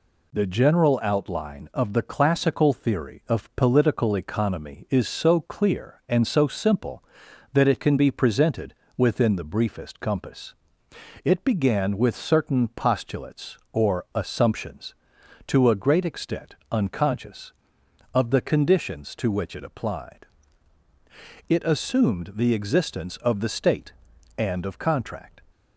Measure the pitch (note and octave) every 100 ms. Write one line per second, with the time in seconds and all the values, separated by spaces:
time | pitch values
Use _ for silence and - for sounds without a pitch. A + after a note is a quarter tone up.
0 | _ _ _ G#2+ G2 G2 C3+ E3+ D#3+ C3+
1 | G#2+ G2+ F#2+ E2+ D2 C#2+ - - A2+ G#2+
2 | - - D3 E3+ E3+ - D3+ - - F#2+
3 | C#2 D2+ - A#2 - - B2 C3 D3 -
4 | A2+ G2+ - - G#2 F2 D2 D#2 - C3
5 | A2 - D#3+ E3+ - - G#3 C3 B2 -
6 | - A#2+ A2+ D3+ D3 - G#3+ G#3+ - A#2+
7 | _ - - - _ C3+ C#3 B2+ D3 C#3
8 | C#3+ - B2+ G#2+ D#3+ - C#2+ _ _ -
9 | B2 - A#2 F#2 D#2 G2+ A#2 - - -
10 | A2 G2 - - - _ _ _ _ -
11 | - - - F3+ - G3 C3+ G#2 F#2+ G2
12 | B2 - - D#3+ - C3 A#2 - B2 G#2+
13 | - - C2 - - - _ - G#2+ F2+
14 | - - - - A#2 G#2+ - - - _
15 | _ _ - - - C3+ B2 G2+ C3 E3
16 | E3+ - - F#2 - - _ A2 G2 -
17 | D3+ - - - - _ _ _ _ _
18 | _ B2+ A#2+ C3 - D#3 D3 F#3 - D2+
19 | D2 - A#2 G2+ F2 - - - A2 F2
20 | A1+ - - _ _ _ _ _ _ _
21 | _ - - - _ E3+ - D3+ - B3+
22 | G3+ F2+ F2 G#2 A#2+ A2 G2+ D3+ - F#2
23 | F2 - B2 G#2 A2 - - G2 - _
24 | _ - - - G#2 F2+ F#2+ - D#3+ D3
25 | - - - - _ _ _